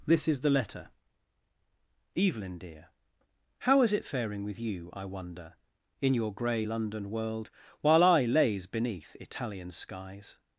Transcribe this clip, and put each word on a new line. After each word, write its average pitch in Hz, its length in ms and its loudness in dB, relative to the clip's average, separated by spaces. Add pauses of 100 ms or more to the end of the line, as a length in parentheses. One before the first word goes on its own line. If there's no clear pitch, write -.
This 156 220 4
is 143 140 0
the 147 80 2
letter: 120 400 0 (1300)
"Evelyn, 113 400 0
Dear, 82 320 -14 (680)
How 269 240 4
is 208 100 4
it 202 100 0
faring 107 400 -2
with 101 160 -4
you, 95 340 -4
I 98 120 -6
wonder, 90 480 -8 (480)
in 135 120 2
your 113 200 0
grey 117 320 0
London 107 460 -4
world, 110 400 -4 (320)
while 160 200 6
I 170 240 6
laze 117 400 2
beneath 113 540 -4
Italian 95 520 -8
skies? 95 680 -12 (200)